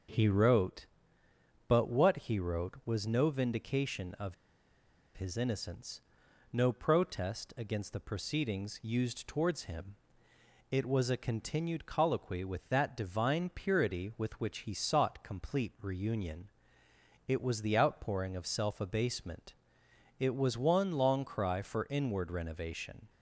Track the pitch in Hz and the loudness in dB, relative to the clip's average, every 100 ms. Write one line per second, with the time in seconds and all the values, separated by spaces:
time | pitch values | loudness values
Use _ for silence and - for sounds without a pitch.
0 | - - 107 98 113 117 92 - - _ | -4 2 4 6 8 6 4 -4 -20 _
1 | _ _ _ _ _ _ _ 120 - 120 | _ _ _ _ _ _ _ 4 4 4
2 | 180 160 - 107 87 85 92 - - 113 | 4 4 -2 -2 0 -2 -2 -6 -4 -2
3 | 107 117 156 135 123 113 - 135 139 - | 0 2 2 2 0 -2 -2 -2 -2 -6
4 | 90 90 101 - _ _ _ _ _ _ | -8 -6 -8 -8 _ _ _ _ _ _
5 | _ - 92 90 123 101 - 87 - - | _ -8 -6 -2 -2 -2 -6 -10 -14 -16
6 | _ _ _ _ _ 120 123 117 - 160 | _ _ _ _ _ 2 2 2 4 4
7 | 180 - 92 107 - - 107 107 101 104 | 4 -2 -4 -4 -12 -10 -4 -4 -2 -8
8 | - 101 - 151 131 95 101 - 110 120 | -6 -6 -2 -2 -2 -2 -6 -8 -2 0
9 | 123 - - 147 170 160 - 82 92 101 | 0 -4 -6 0 0 0 -6 -8 -10 -18
10 | _ _ _ _ _ _ _ 135 131 135 | _ _ _ _ _ _ _ -2 2 2
11 | 123 127 - 113 - 156 165 160 - - | 2 0 0 -2 -2 -2 -2 -4 -2 2
12 | 165 120 - 90 92 90 - 131 143 - | 4 2 -2 -4 -4 -6 0 2 2 -2
13 | 95 101 120 160 180 - - 190 110 90 | -4 0 2 0 -2 -4 0 2 2 0
14 | 95 - 110 - 113 - - 95 - 151 | -6 -4 -6 -2 -4 -4 -8 -6 2 2
15 | 120 - - 95 - 143 110 - 98 90 | 2 0 -10 -8 -4 -2 -2 -4 -6 -2
16 | 104 113 87 80 95 _ _ _ _ _ | -2 -2 -4 -6 -12 _ _ _ _ _
17 | _ _ - 131 127 110 107 104 143 - | _ _ -2 0 0 0 2 4 4 2
18 | - 95 92 92 87 - 104 - 95 107 | -4 -2 -2 -6 -6 -2 -2 -2 -4 0
19 | 123 - 87 85 - _ _ _ _ _ | -2 -4 -10 -12 -14 _ _ _ _ _
20 | _ _ 131 127 135 113 143 180 196 156 | _ _ -2 2 0 2 2 2 2 2
21 | 131 135 135 - 95 92 - 110 - 143 | 4 2 -2 -2 0 0 -2 -4 -2 -2
22 | 135 101 85 87 82 80 82 82 - - | 0 0 -2 -2 -4 -4 -6 -6 -10 -14
23 | 110 _ | -20 _